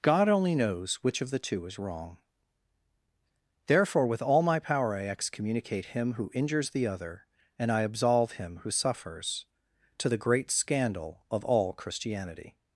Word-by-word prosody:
God 165 +7 +6
only 190 -5 +4
knows 95 -8 0
which 130 +1 +1
of 130 - -4
the 135 - -1
two 90 -8 -5
is 95 - -11
wrong. 85 -3 -9 1.5
Therefore 190 -9 +5
with 115 0 -2
all 140 +3 +6
my 165 -1 +3
power 135 -8 0
I 100 0 -5
excommunicate 105 0 -4
him 120 +1 -1
who 115 -4 -6
injures 145 +1 0
the 130 -3 0
other; 90 -4 -8 0.3
and 115 -1 +1
I 110 -1 +3
absolve 115 +2 +3
him 85 -1 -10
who - - -6
suffers, - - -2 0.5
to - - +1
the 115 - +1
great 120 +4 +1
scandal 105 - 0
of - - -3
all - - +3
Christianity." 95 -7 -8
115 Hz, 160 wpm, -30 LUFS, 95-135 Hz, 1.5 s, God